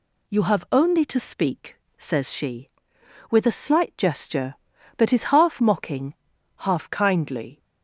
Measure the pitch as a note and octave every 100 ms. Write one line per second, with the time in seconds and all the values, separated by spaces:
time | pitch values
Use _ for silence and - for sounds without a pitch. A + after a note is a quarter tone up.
0 | _ _ _ G#3 F3 G3+ - B3+ E4+ E4+
1 | D4+ B3+ - - C#3+ - - _ _ _
2 | - D3+ C3 - C#3 A#2+ C3+ _ _ _
3 | _ - - A3+ A3+ - - D4+ - -
4 | F3+ D3 - D3 C3 - _ _ - -
5 | A#3 B3 - C#4+ E4+ - A3+ F3+ - C3+
6 | C3+ - _ _ _ _ G3 E3+ - -
7 | G3+ F#3 D3 B2+ A#2 D3 _ _